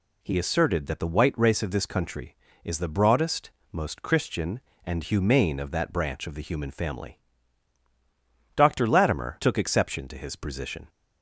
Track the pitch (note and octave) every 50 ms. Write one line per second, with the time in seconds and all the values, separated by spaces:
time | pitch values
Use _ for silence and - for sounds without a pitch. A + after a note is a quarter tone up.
0 | _ _ _ _ _ - F#2+ F2+ F2 - - F3 E3+ B2+ F#2+ D#2 C#2+ C#2+ D#2+ -
1 | E2 E2+ E2 F#2+ B2 C#3 - - A2+ A2+ A2 - A2+ F#2 F#2+ G2+ - - - F#2
2 | E2+ - - D2 B1 - _ _ _ _ _ _ _ - G2+ D#2 F2 D#2+ D2+ F#2+
3 | G#2 G#2+ A#2 C3+ D#3+ E3 - - - - _ _ _ _ - E2+ D#2 D2+ - -
4 | - - D#3+ D#3 - - - F2 D#2+ E2 G2+ B2+ _ _ _ _ _ F2 F2 E2+
5 | D#2 - G#2+ G2+ F#2 G2+ B2+ C#3 G#2 D#2+ C#2 C2+ C#2+ C#2 D#2 D#2+ E2 - - F2
6 | D#2+ C#2+ C2 - - D#2+ D2 D2+ D2+ - E2+ D#2 D2 - - - F2 D#2 C#2 A1+
7 | - B1+ - _ _ _ _ _ _ _ _ _ _ _ _ _ _ _ _ _
8 | _ _ _ _ _ _ _ _ _ _ _ - D3 D3 - - B2 A2 C3 F3+
9 | G3+ D3 F2+ C#2 A#1+ B1 - _ - B2+ - A2 F#2 - - A2 G2 - - D#2
10 | C#2 C2 - C#2 - C#2 - _ - D2+ C2 C2+ C2 - - - D2 - _ _
11 | _ _ _ _